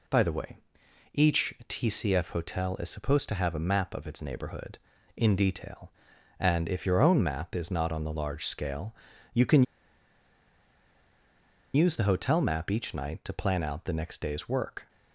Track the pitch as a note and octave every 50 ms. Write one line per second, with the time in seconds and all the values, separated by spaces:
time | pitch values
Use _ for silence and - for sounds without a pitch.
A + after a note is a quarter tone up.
0 | _ _ - A#2 G#2 F2 D#2 D#2 - - - - _ _ _ _ _ _ _ _
1 | _ _ - - D3+ D#3 C#3+ - - - - _ - _ - - B2 A2 - -
2 | - G#2 F#2+ F2+ E2+ - - E2+ E2 - - F#2 F#2 F#2 F#2 - F2+ - - -
3 | - - C#3 C#3+ - - G#2 F2+ F#2+ E2+ E2 D#2+ D#2+ F2+ G2 G2+ F#2 - - D#2
4 | D#2 D#2+ D2+ - D#2 C#2+ C2 - - - F2 - - - - - _ _ _ _
5 | _ _ _ - A#2 A2 G2 F#2 G2+ G2 F2+ - - - - - - - _ _
6 | _ _ - _ _ _ _ _ F#2+ F#2 E2+ E2+ E2+ E2+ F2+ F2 - F#2+ F2+ F#2
7 | B2 E3 F#3+ D3 F#2 D#2 C2+ C#2 D#2+ - - F2+ E2+ - F2+ E2 E2 E2 D#2+ D#2
8 | D#2 D#2 D#2 D2+ D2+ D2 D2 D2 - - - - D2+ C#2 C#2 C#2+ F2+ A2+ - -
9 | - - - - - _ - A#2+ B2+ - D#3+ C#3 B2+ - _ _ _ _ _ _
10 | _ _ _ _ _ _ _ _ _ _ _ _ _ _ _ _ _ _ _ _
11 | _ _ _ _ _ _ _ _ _ _ _ _ _ _ - C#3+ E3+ F3+ - -
12 | G2 G#2 F#2+ F2+ - - C#3+ F3 D#3 F#2+ D#2+ D#2+ D#2+ - G2 - - - - D2+
13 | C#2 D2 D#2+ - _ - - - - G2 F#2 F2 D#2 D2 D2 D#2 _ - E2 D#2+
14 | E2 - - - - D2+ D2 D2 - - B2 C3 - - _ - - _ _ _
15 | _ _